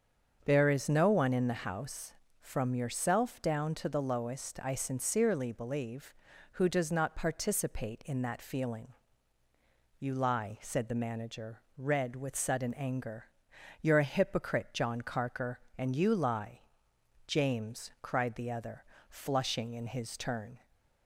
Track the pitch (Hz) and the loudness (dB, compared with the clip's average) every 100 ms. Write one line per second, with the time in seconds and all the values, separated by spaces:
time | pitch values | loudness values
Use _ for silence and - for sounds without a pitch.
0 | _ _ _ _ - 143 147 139 - 151 | _ _ _ _ 4 6 6 4 2 6
1 | 185 208 131 127 123 117 110 95 135 - | 6 6 4 4 2 0 -4 -6 -6 -10
2 | - - _ _ - 151 127 123 120 - | -14 -18 _ _ -6 -2 0 0 -2 0
3 | - 196 247 - 165 151 156 160 160 147 | 2 2 2 -2 0 0 0 -2 -2 0
4 | 135 123 117 131 - - 135 135 - 127 | 0 0 -2 -6 -8 -8 -4 -4 -4 -2
5 | - 214 226 165 123 110 120 147 117 127 | 0 2 2 2 -2 -6 -4 -4 -4 -8
6 | - - - - - - 185 180 156 165 | -14 -20 -20 -20 -18 0 2 4 2 0
7 | 160 - 165 - - 196 156 - 110 117 | 0 0 -2 0 -2 0 -2 -4 -6 -6
8 | - 131 127 113 - 135 127 113 120 - | -4 -2 -2 -4 -6 -4 -2 -4 -10 -20
9 | _ _ _ _ _ _ _ _ _ _ | _ _ _ _ _ _ _ _ _ _
10 | 139 131 127 120 104 110 - 139 117 117 | -4 0 2 2 -2 -8 -2 -2 0 0
11 | 117 113 113 - 110 113 _ - 131 147 | 0 -2 -6 -8 -10 -12 _ -6 2 2
12 | 123 127 139 - - 127 123 120 135 127 | 2 -4 -6 -4 0 0 0 -2 -2 -2
13 | 117 113 - _ _ - - - 151 151 | -4 -10 -14 _ _ -20 -20 -2 6 6
14 | 139 - 185 175 - 127 - - 123 117 | 6 2 2 2 0 -2 -2 -2 -2 -2
15 | - 139 123 - 123 123 - - 131 131 | -2 -2 -2 -2 -4 -4 -14 -4 -2 2
16 | 202 214 131 113 107 127 _ _ _ _ | 4 4 2 0 -4 -14 _ _ _ _
17 | _ _ - 156 139 120 110 120 - - | _ _ -2 2 2 0 -4 -10 -14 -14
18 | - 135 123 113 120 117 113 110 - - | -2 0 0 -2 -6 -6 -8 -12 -18 -20
19 | _ - - 131 127 - 117 117 117 127 | _ -10 0 0 0 -4 -4 -6 -6 -6
20 | 113 - - 117 104 123 _ _ _ _ | -6 -6 -4 -4 -6 -16 _ _ _ _